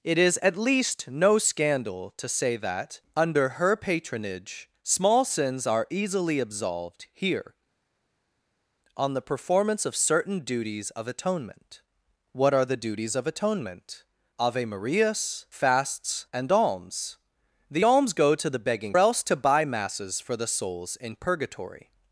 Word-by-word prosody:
It 165 0 0
is, 180 0 +6
at 190 0 +3
least, 255 +2 +1
no 190 +11 +5
scandal 145 - 0
to - - -7
say 120 - 0
that, - - -6
under 155 -4 +3
her 180 +9 +2
patronage, 120 - -5
small 225 +8 +4
sins 130 - -1
are 110 +1 +1
easily 185 -5 -1
absolved 105 -7 -6
here, - - -3 1.4
on 135 0 -1
the 130 - -3
performance 195 +10 0
of - - -4
certain 190 +5 +3
duties 110 - -5
of 115 +1 -10
atonement."" 160 - -6 0.5
What 135 +2 +3
are 130 -1 +4
the 130 -2 -3
duties 110 0 -4
of 130 +4 -3
atonement?"" 185 - -5 0.3
Ave 120 +1 0
Marias, 150 - -1
fasts, 130 +2 0
and 125 +5 -4
alms. 95 - +1 0.5
The 165 +9 +2
alms 255 +1 +6
go 150 -1 +4
to 155 +2 -2
the 130 -6 -6
begging 110 -3 -2
else 215 +6 +5
to 180 - +1
buy 150 +2 +4
masses 100 -5 -4
for 120 - -5
the 115 0 -5
souls 90 -5 -3
in 115 -4 -11
purgatory." 180 - -5
140 Hz, 140 wpm, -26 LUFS, 115-185 Hz, 1.4 s, is